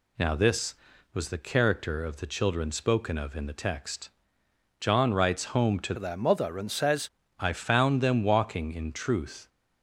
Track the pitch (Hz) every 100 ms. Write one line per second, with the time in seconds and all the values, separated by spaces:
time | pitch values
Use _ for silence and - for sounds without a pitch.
0 | _ - 82 78 113 - - - - -
1 | _ 92 85 85 - 127 117 92 - 78
2 | 82 76 76 - 101 85 80 - - 113
3 | - 78 73 78 73 - 104 73 - -
4 | - _ _ _ _ _ _ _ - 107
5 | 131 95 92 90 - 127 117 98 - 98
6 | 95 87 135 202 87 90 104 - 143 147
7 | - _ _ - 92 82 - 120 135 139
8 | 127 120 101 107 110 90 80 82 80 -
9 | - 107 69 - - _ _ _